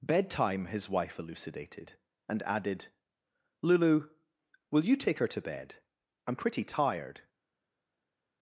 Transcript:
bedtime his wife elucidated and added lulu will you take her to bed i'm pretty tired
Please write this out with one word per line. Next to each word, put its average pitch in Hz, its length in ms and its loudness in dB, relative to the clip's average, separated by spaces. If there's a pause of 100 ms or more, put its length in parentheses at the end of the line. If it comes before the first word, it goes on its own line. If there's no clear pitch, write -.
bedtime 123 600 2
his 101 240 -4
wife 87 300 -2
elucidated 82 720 -10 (340)
and 107 140 -2
added 98 460 -2 (720)
lulu 165 480 4 (640)
will 151 120 4
you 226 140 6
take 190 220 0
her 117 100 2
to - 140 -4
bed 67 380 -10 (460)
i'm 123 120 -4
pretty 233 260 -2
tired 90 600 -2 (1300)